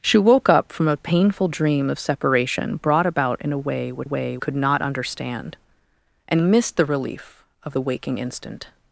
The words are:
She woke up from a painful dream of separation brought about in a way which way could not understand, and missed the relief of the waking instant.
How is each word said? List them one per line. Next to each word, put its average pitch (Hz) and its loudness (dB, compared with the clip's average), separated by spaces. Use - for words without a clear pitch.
She - 2
woke 226 6
up 170 4
from 160 0
a 147 2
painful 190 2
dream 147 0
of 139 -4
separation 135 0
brought 156 2
about 143 -2
in 147 -4
a 143 -4
way 131 -4
which 131 -10
way 131 -4
could 135 -6
not 139 0
understand, 131 -6
and 165 2
missed 233 2
the 160 4
relief 139 -6
of 143 -10
the 135 -2
waking 127 -4
instant. - -10